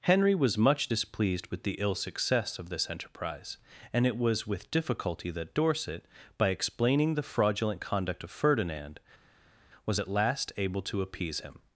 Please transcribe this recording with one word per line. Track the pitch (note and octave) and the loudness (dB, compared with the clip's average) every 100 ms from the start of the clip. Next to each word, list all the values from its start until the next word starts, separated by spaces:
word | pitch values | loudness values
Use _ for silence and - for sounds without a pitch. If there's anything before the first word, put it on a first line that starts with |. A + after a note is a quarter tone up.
Henry | - G3 G3 | 4 4 4
was | F#3+ C3 G#2 | 4 2 6
much | A#2+ D3 - | 4 4 0
displeased | A2 - - G2+ F2+ - | -2 -4 0 0 0 -4
with | - | -6
the | G2+ | -4
ill | F2+ G2+ | -2 -2
success | F#2 - - - B2+ G#2+ - | -2 -6 -6 0 0 0 -10
of | F2 | -8
this | E2+ - | -6 -4
enterprise; | E2+ - - E2+ D2 - - _ - - | -6 -10 -8 -8 -8 -12 -16 _ -20 -2
and | A#2+ B2 | 2 2
it | A2+ | 2
was | A#2+ A2 - | 2 2 0
with | G2 - | -4 -2
difficulty | E3 D#3+ A#2 F#2 E2+ F2 | -4 -2 -2 -2 -2 -4
that | E2 D#2+ | -6 -4
Dorset, | - D#3+ D3+ - E2 _ - - - | 0 0 0 -6 -10 _ -20 -20 0
by | G2 | 0
explaining | F#2 - - A#2+ C#3 D#3 | 0 -4 0 4 4 4
the | D3+ - | 0 -2
fraudulent | - G#2+ G#2 A2 F2+ | 2 2 2 -2 -4
conduct | - G2+ F#2 F2 | -2 -2 -2 -6
of | - | -10
Ferdinand, | - D3+ C3 F2 D#2 D2 D2+ _ - _ _ _ _ _ - - | 0 2 2 0 -4 -8 -16 _ -20 _ _ _ _ _ -8 -2
was | G2 | -2
at | F#2 | 0
last | G2+ A2 C3+ - - | 2 2 0 -6 -4
able | G2 F#2+ | -2 -2
to | F#2+ G2+ | -4 -4
appease | F#2+ - E2+ D#2 | -4 -4 -4 -4
him. | - - _ | -10 -18 _